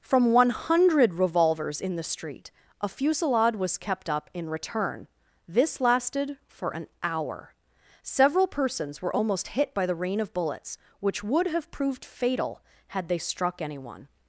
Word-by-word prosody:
From 245 -3 +4
one 245 +1 +8
hundred 315 - +5
revolvers 165 -4 +2
in 190 -2 -3
the 165 - -4
street - - -6 0.3
a 205 - -1
fusillade 265 - +2
was 185 -2 -1
kept 190 -4 -4
up 150 0 -2
in 170 -3 -6
return. 195 +7 -4 0.4
This 250 - +2
lasted 255 +3 +2
for - - -5
an - - -8 0.2
hour. - - -4 0.5
Several 300 +7 +4
persons 250 - -3
were 180 - -2
almost 205 -3 0
hit 285 +6 -1
by 195 -2 +1
the 180 - 0
rain 180 +5 -2
of 215 - -4
bullets, 170 -4 -4 0.2
which 200 +1 -1
would 300 - +1
have 335 -2 -3
proved 275 -2 -3
fatal 250 +1 -2 0.3
had 190 -4 -5
they 175 - 0
struck 180 +1 -2
anyone. 140 -6 -9
210 Hz, 160 wpm, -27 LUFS, 175-265 Hz, 0.5 s, one